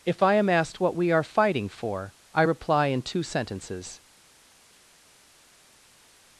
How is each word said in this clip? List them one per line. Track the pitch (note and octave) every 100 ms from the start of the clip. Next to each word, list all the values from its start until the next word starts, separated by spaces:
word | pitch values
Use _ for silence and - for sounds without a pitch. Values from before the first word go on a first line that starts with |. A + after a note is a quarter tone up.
If | - E3+
I | F#3+
am | G#3 G3+
asked | E3+ D#3+ -
what | F3+
we | E3+ F3
are | E3
fighting | D3 - G#3+ C#3 G2+
for | - A2+ F#2+ G2 _ _
I | D#3
reply | D#3+ D#3 - D3+ C#3+
in | C3
two | - F3+
sentences. | D#3+ D3 A2+ G2 - F#2 F2+ - _ _ _ _ _ _ _ _ _ _ _ _ _ _ _ _ _ _ _ _ _ _ _